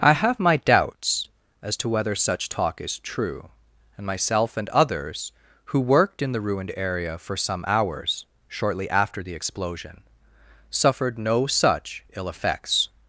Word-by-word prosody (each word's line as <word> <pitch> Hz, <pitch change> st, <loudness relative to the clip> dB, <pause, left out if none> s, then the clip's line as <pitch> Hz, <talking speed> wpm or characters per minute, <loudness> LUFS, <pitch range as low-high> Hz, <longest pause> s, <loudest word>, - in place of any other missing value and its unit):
I 150 Hz, -, +10 dB
have 225 Hz, +9 st, +1 dB
my 170 Hz, -4 st, +5 dB
doubts -, -, +3 dB, 0.3 s
as 105 Hz, +1 st, -3 dB
to 115 Hz, -, -2 dB
whether 110 Hz, -2 st, 0 dB
such -, -, 0 dB
talk -, -, -2 dB
is -, -, -4 dB
true -, -, -6 dB, 0.5 s
and 100 Hz, -, -11 dB
myself 110 Hz, +4 st, +1 dB
and 105 Hz, -2 st, -3 dB
others -, -, +1 dB, 0.3 s
who 140 Hz, -, 0 dB
worked 145 Hz, +8 st, +4 dB
in 135 Hz, -, -2 dB
the 115 Hz, -3 st, -2 dB
ruined 100 Hz, -2 st, -4 dB
area 90 Hz, -3 st, -3 dB
for 95 Hz, +4 st, -8 dB
some 95 Hz, -2 st, -2 dB
hours 100 Hz, -6 st, 0 dB, 0.2 s
shortly 95 Hz, -2 st, -3 dB
after 100 Hz, 0 st, +1 dB
the 90 Hz, 0 st, -10 dB
explosion 85 Hz, +1 st, -7 dB, 0.7 s
suffered 130 Hz, -3 st, +2 dB
no 115 Hz, +4 st, +1 dB
such 140 Hz, -, +2 dB
ill -, -, -7 dB
effects. -, -, +1 dB
105 Hz, 150 wpm, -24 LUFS, 95-125 Hz, 0.7 s, I